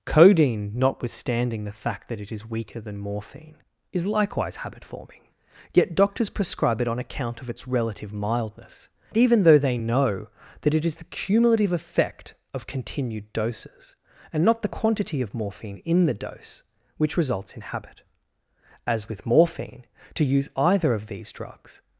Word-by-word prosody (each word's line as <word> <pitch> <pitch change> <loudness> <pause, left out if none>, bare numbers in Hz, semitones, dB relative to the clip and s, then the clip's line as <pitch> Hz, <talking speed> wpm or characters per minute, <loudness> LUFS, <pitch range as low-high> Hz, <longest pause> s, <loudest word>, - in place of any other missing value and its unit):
Codeine, 155 - +7
notwithstanding 120 -2 -1
the 105 - -6
fact 105 0 -6
that 115 -3 -6
it 100 - -11
is 110 0 -9
weaker 115 0 -6
than 105 -2 -9
morphine, 105 +10 -9 0.3
is 180 +1 -1
likewise 210 0 -1
habit - - -10
forming; - - -15 0.5
yet 180 - +5
doctors 200 +4 +3
prescribe 125 - +2
it 120 - 0
on 115 0 -1
account 120 -1 -5
of 125 0 -7
its 130 - -8
relative 115 -5 -2
mildness, 110 +1 -5 0.2
even 235 -2 +5
though 160 -3 +9
they 135 -3 0
know 115 -3 0 0.3
that 150 - +2
it 155 +1 +1
is 165 -2 0
the 165 - -15
cumulative 220 0 +3
effect 170 - -2 0.2
of - - -6
continued 115 -4 -5
doses, 110 +1 -3 0.3
and 155 +2 +1
not 230 0 +3
the 210 - 0
quantity 205 -10 -1
of 110 -5 -7
morphine 100 -2 -7
in 175 +2 +4
the 160 - +2
dose, - - -7 0.4
which 155 -1 +1
results 125 - -1
in - - -12
habit. - - -9 0.8
As 115 -3 -1
with 110 - -9
morphine, 130 -2 +2 0.3
to 155 - +2
use 140 +1 +1
either 170 -1 +4
of 110 -2 -3
these - - -8
drugs - - -12
125 Hz, 160 wpm, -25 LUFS, 110-165 Hz, 0.8 s, though